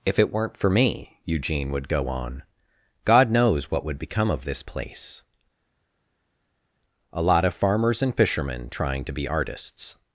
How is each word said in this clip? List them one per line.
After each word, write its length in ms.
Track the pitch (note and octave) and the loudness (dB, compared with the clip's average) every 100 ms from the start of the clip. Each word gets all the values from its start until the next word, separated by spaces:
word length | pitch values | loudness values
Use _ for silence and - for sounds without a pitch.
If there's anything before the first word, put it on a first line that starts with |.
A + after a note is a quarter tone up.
"If 120 | - - | 2 2
it 140 | G#2+ | 2
weren't 260 | G#2+ A2 - | 0 -4 0
for 120 | G2 | 2
me," 500 | G2 B2+ B2 - _ | 4 2 0 -12 _
Eugene 460 | - D#2+ - D2 C#2 | -4 -4 -2 -4 -2
would 160 | C#2 C2+ | -4 -2
go 200 | D2+ C2 | -2 -2
on, 340 | C2 B1 C2 - _ _ _ _ _ | -4 -6 -10 -14 _ _ _ _ _
"God 240 | - A#2 B2 | 4 6 6
knows 400 | A#2 A#2+ D2+ C#2 | 4 4 2 -2
what 160 | D2 | -4
would 140 | D2 C#2+ | -4 -8
become 320 | D2 A2 A2 | -4 -2 0
of 140 | C#2+ | -2
this 180 | C#2 C2+ | -2 -6
place. 640 | - C2+ - - - - _ _ _ _ _ _ _ _ _ _ _ _ _ _ _ _ _ _ _ | -6 -10 -8 -8 -8 -10 _ _ _ _ _ _ _ _ _ _ _ _ _ _ _ _ _ _ _
A 100 | F2 | -2
lot 220 | E2+ E2+ | 2 4
of 100 | F2+ | 2
farmers 480 | - G2 G#2+ A#2 A#2 | 2 0 2 2 2
and 120 | C3 | 0
fishermen 540 | - G#2 - C#2 B1 A#1+ | 2 2 2 -4 -6 -8
trying 360 | - C#2 C2+ | -4 -2 -2
to 80 | C2+ | -4
be 160 | C#2+ C#2 | -6 -2
artists." 680 | D#2 C#2 - - - - - _ | -2 -2 -4 -6 -2 -4 -4 _